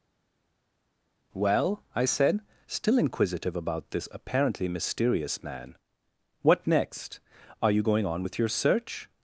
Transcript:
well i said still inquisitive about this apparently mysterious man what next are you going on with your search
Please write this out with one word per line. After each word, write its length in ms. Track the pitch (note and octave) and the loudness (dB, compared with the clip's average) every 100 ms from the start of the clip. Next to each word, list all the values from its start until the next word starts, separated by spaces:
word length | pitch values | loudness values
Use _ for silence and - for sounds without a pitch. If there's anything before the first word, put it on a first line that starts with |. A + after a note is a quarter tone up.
| _ _ _ _ _ _ _ _ _ _ _ _ _ | _ _ _ _ _ _ _ _ _ _ _ _ _
well 480 | F#2+ G2 G#2+ D#3+ G#3 _ A2+ | -2 2 4 2 -4 _ -2
i 80 | |
said 380 | B2 - C#3+ G#3 _ _ _ | -2 2 2 2 _ _ _
still 320 | - - B3+ | -2 2 2
inquisitive 560 | D3+ - G2 F2 F#2 | 2 2 0 0 -4
about 380 | F2 E2 E2 - | -4 -4 -6 -4
this 160 | F2+ - | -6 -6
apparently 580 | - - C3 C#3 - F2+ | -14 -4 0 0 0 -4
mysterious 760 | F2 - - A#2+ F#2+ D2 - | -4 -6 -2 0 0 -2 -8
man 320 | D#2 C2+ B1+ - _ _ _ _ _ _ | -10 -10 -14 -20 _ _ _ _ _ _
what 240 | C#3+ F3 - | 2 2 2
next 540 | D#3+ - - - - _ - - - | 2 0 -8 -16 -18 _ -20 -20 -2
are 80 | A2 | 2
you 140 | G#2+ | 2
going 240 | G#2+ G#2+ G2 | 2 2 0
on 180 | E2 | -2
with 160 | F2+ - | -4 -2
your 120 | A2+ | -2
search 600 | - D3 A3 - - - _ | 0 0 0 -2 -14 -16 _